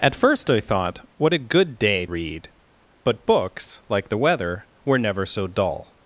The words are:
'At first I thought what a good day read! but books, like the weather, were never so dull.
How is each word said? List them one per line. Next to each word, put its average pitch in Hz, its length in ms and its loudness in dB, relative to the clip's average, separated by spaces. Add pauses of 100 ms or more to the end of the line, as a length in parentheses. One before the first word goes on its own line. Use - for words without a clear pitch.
'At 131 120 2
first 277 340 2
I 120 100 4
thought 92 480 -2 (100)
what 156 140 2
a 175 60 0
good 147 400 0
day 98 300 2
read! 82 420 -8 (560)
but 113 220 -2
books, - 640 -2
like 101 180 0
the 107 80 -2
weather, 107 500 -2 (180)
were 135 140 2
never 98 280 -2
so 98 220 -4
dull. 90 580 -4